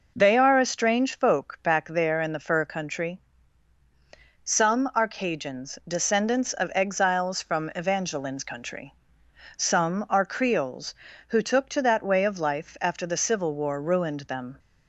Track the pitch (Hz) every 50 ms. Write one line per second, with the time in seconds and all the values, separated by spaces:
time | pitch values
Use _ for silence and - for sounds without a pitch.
0 | _ _ _ - 202 202 220 247 262 269 269 262 262 - - - 233 226 226 240
1 | 262 262 - _ - 233 165 143 - - - _ - 175 160 156 - - 160 170
2 | 165 156 156 160 160 156 156 151 - - 170 160 156 - - 160 151 147 - -
3 | 170 170 180 - _ _ _ _ _ _ _ _ _ _ _ _ _ _ _ _
4 | _ _ - _ - _ _ _ _ - - - 220 214 226 254 269 262 - 226
5 | 226 214 - - 196 175 165 151 - 147 131 127 131 143 - - _ 165 170 170
6 | - - 208 202 208 220 240 254 254 - - - 185 170 - 190 196 202 190 -
7 | 196 185 185 180 180 185 185 - - _ 170 156 156 156 - 185 165 190 196 196
8 | 185 165 160 143 135 135 135 139 - - 131 120 120 - - - - 143 _ _
9 | _ _ _ _ _ _ _ - - - - - - - 202 175 170 165 180 202
10 | 208 - 214 196 190 - - - 254 247 220 170 139 127 123 - - - - _
11 | - - - - - _ - 226 - - 247 269 269 _ - 294 262 240 220 214
12 | - 196 190 190 196 214 202 180 160 147 143 147 170 - - - - 175 170 -
13 | 180 170 175 165 - - 226 202 180 160 147 147 147 147 143 143 143 160 180 185
14 | 175 156 147 143 139 - 135 131 127 123 139 - _ _ _ _ _